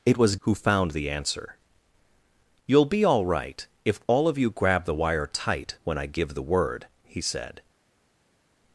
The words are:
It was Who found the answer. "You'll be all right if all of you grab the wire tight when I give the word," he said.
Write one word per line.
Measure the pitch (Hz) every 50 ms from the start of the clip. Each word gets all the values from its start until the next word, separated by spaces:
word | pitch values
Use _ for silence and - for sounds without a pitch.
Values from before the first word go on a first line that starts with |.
| _
It | 127 117
was | 117 117 104 98 95
Who | - 110 104
found | - - 107 101 98 92 82
the | 73 78 73 71
answer. | 71 73 71 - - - - - - _ _ _ _ _ _ _ _ _ _ _ _ _ _ _ _ _ _ _ _ _ _
"You'll | - 135 147 147
be | 143 202 208 214
all | 180 143 110 92
right | 87 85 71 62 69 - - - _ _ _ _
if | 110 101 - _
all | - 117 135 156 165
of | 143 139
you | 127 113
grab | 107 - 101 92 92 90 85
the | 85 76
wire | 76 82 82 82 76 73
tight | - - - - 113 95 71 - - - _ _
when | 85 78
I | 71 71
give | 73 73 82 82 73 71
the | 71 65
word," | 71 92 92 80 64 62 60 - - _ _ _
he | _ - 90
said. | 82 - - 64 60 - - - _ _ _ _ _ _ _ _ _ _ _ _ _ _ _ _ _ _ _ _ _ _